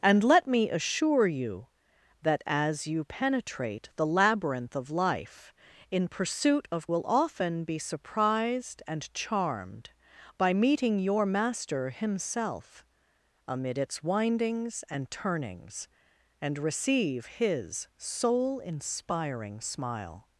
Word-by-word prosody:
And 200 Hz, +1 st, +8 dB
let 320 Hz, +6 st, +8 dB
me 235 Hz, -4 st, +3 dB
assure 255 Hz, -, +4 dB
you 125 Hz, -, -4 dB, 0.6 s
that 155 Hz, -2 st, +2 dB
as 150 Hz, +1 st, 0 dB
you 160 Hz, 0 st, -1 dB
penetrate 145 Hz, -, -3 dB
the 155 Hz, -, +1 dB
labyrinth 160 Hz, -, +3 dB
of 135 Hz, 0 st, -5 dB
life 180 Hz, +3 st, -2 dB, 0.4 s
in 185 Hz, -1 st, +1 dB
pursuit 285 Hz, -, +1 dB
of 170 Hz, -1 st, -4 dB
Will 170 Hz, 0 st, 0 dB
often 190 Hz, -, +1 dB
be 160 Hz, -1 st, -4 dB
surprised 220 Hz, -, 0 dB
and 155 Hz, -1 st, -7 dB
charmed 115 Hz, -, -3 dB, 0.5 s
by 185 Hz, -1 st, +4 dB
meeting 235 Hz, 0 st, +4 dB
your 200 Hz, +2 st, +2 dB
Master 195 Hz, -, -1 dB
Himself 210 Hz, -, -4 dB, 0.6 s
amid 130 Hz, 0 st, -4 dB
its 140 Hz, +2 st, -3 dB
windings 230 Hz, +5 st, 0 dB
and 140 Hz, -3 st, -6 dB
turnings, 145 Hz, -, -5 dB, 0.5 s
and 145 Hz, 0 st, -2 dB
receive 155 Hz, -, +1 dB
His 230 Hz, -1 st, -2 dB
soul 250 Hz, +2 st, 0 dB
inspiring 145 Hz, -, -5 dB
smile. 110 Hz, -6 st, -6 dB
175 Hz, 110 wpm, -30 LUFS, 140-225 Hz, 0.6 s, And